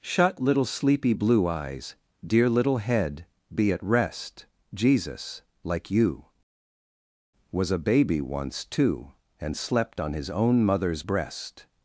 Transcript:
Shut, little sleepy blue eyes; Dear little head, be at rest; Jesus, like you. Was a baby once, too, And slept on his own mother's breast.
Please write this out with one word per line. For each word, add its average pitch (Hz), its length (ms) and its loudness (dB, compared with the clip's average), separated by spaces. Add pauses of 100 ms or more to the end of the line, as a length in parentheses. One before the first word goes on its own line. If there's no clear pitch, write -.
Shut, - 380 0
little 135 240 2
sleepy 139 480 0
blue 104 380 2
eyes; 71 480 -8 (280)
Dear 113 240 4
little 123 280 2
head, 98 500 -2 (260)
be 104 200 2
at 85 100 -2
rest; - 640 -2 (260)
Jesus, 92 720 0 (220)
like 85 260 -4
you. 98 360 2 (1200)
Was 90 220 0
a 90 60 0
baby 101 420 2
once, 69 440 -6
too, 76 460 -2 (300)
And 78 160 -4
slept - 420 -2
on 76 140 -4
his 76 180 -6
own 113 340 2
mother's 90 380 0
breast. - 680 -6 (200)